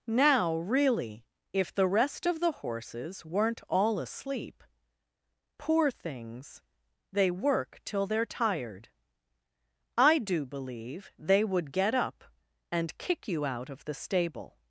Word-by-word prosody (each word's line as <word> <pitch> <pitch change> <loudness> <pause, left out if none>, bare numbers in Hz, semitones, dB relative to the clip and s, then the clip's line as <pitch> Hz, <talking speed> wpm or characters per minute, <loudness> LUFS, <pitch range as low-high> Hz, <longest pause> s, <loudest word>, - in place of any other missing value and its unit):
"Now 235 - +5
really 180 - +1 0.3
if 190 -2 0
the 190 -1 +4
rest 230 - +1
of 350 -2 +1
the 340 0 +3
horses 120 - -7
weren't 215 +8 0
all 210 +3 +3
asleep, 275 0 -6 0.9
poor 320 -2 +3
things 125 - -10 0.5
they 195 -1 +4
work 255 +11 -1
till 200 -1 -1
they're 220 +2 +1
tired 125 - -2 1.1
I 295 +6 +8
do 185 - -1
believe 130 - -8
they 195 +6 +4
would 180 -8 -1
get 190 - +2
up 260 - 0 0.5
and 170 -1 -2
kick 360 -7 -3
you 160 -7 -1
out 130 -1 -4
of 140 0 -12
the 150 - -4
stable. 170 - -3
190 Hz, 130 wpm, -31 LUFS, 140-230 Hz, 1.1 s, I